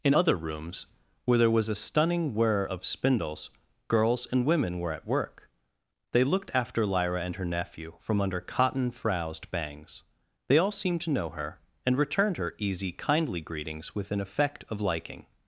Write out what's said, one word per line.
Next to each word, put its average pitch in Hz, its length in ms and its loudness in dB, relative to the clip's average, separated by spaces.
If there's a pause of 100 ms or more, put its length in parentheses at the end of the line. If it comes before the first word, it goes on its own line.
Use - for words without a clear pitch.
In 139 120 4
other 151 260 4
rooms, 80 500 -6 (380)
where 123 140 6
there 117 120 6
was 110 200 2
a 107 140 -2
stunning 165 500 0
whir 107 320 2
of 92 200 -4
spindles, 90 680 0 (360)
girls 117 440 2
and 127 120 2
women 120 360 2
were 85 120 -2
at 78 140 -8
work; - 460 -4 (640)
they 123 100 6
looked 165 320 0
after 117 280 0
Lyra 90 400 0
and 90 120 -4
her 95 100 -4
nephew 85 540 -6
from 107 200 0
under 95 220 0
cotton 127 480 0
frowsed 87 600 -4
bangs; 78 500 -8 (460)
they 139 100 6
all 190 140 2
seemed 175 300 -2
to 160 120 -2
know 90 160 0
her, 78 320 -8 (240)
and 127 100 4
returned 170 420 0
her 87 200 -2
easy, 95 340 -2
kindly 143 480 0
greetings 78 540 -8
with 101 180 -4
an 101 80 0
effect 143 480 -2
of 104 140 -6
liking. 85 460 -4 (200)